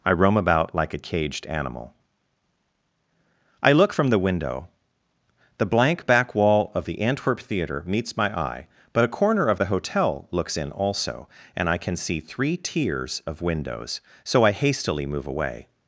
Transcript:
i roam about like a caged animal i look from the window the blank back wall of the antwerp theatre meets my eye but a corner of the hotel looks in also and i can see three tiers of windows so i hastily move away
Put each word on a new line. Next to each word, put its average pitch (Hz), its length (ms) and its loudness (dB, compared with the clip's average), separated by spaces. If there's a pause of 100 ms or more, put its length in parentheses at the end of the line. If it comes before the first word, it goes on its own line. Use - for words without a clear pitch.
i 92 80 2
roam 95 240 4
about 85 380 2
like 82 200 -2
a 76 80 -8
caged 78 440 -4
animal 64 480 -6 (1700)
i 139 100 8
look 180 220 6
from 143 180 2
the 110 100 4
window 82 500 -2 (880)
the 113 80 2
blank 123 400 2
back 123 280 4
wall 104 400 4
of 87 140 -4
the 85 160 -6
antwerp 127 400 -2
theatre 80 460 -4
meets 110 300 -4
my 101 220 -2
eye 64 280 -6 (260)
but 117 120 4
a 120 100 -2
corner 202 320 2
of 98 140 2
the 95 80 0
hotel 95 680 -2
looks 85 260 -2
in 73 140 -6
also 98 560 -4 (280)
and 87 140 0
i 87 80 0
can 90 180 -4
see 82 240 -6
three 147 360 -4
tiers 73 720 -4
of 78 160 -8
windows 65 580 -4 (240)
so 123 200 4
i 104 80 6
hastily 101 540 -2
move 69 220 -4
away 65 400 -6 (200)